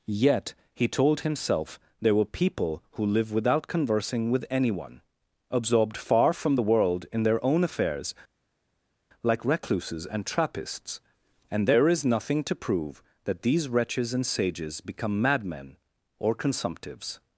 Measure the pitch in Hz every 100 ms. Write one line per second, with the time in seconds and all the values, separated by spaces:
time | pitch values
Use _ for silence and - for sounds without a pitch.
0 | - 104 131 120 - - _ - 120 -
1 | 139 151 156 151 - 85 78 - _ _
2 | 113 104 104 - 180 - 85 78 _ -
3 | 104 107 110 107 113 147 - 170 131 107
4 | - 120 113 127 - 131 123 92 67 62
5 | _ _ _ _ _ 127 117 113 110 -
6 | - 113 139 175 156 135 107 113 95 90
7 | - 113 110 113 131 160 180 - 90 73
8 | - - - _ _ _ _ _ _ _
9 | _ _ 117 113 120 160 - 95 - 82
10 | 85 107 - - 156 - - - - -
11 | _ _ _ _ _ 104 101 117 151 170
12 | 139 113 - 147 143 175 - 92 76 69
13 | _ _ - 87 117 165 143 120 113 -
14 | 120 127 127 - 95 85 78 - - -
15 | 110 101 127 139 95 73 67 - _ _
16 | _ _ 107 113 139 127 104 80 73 65
17 | - - _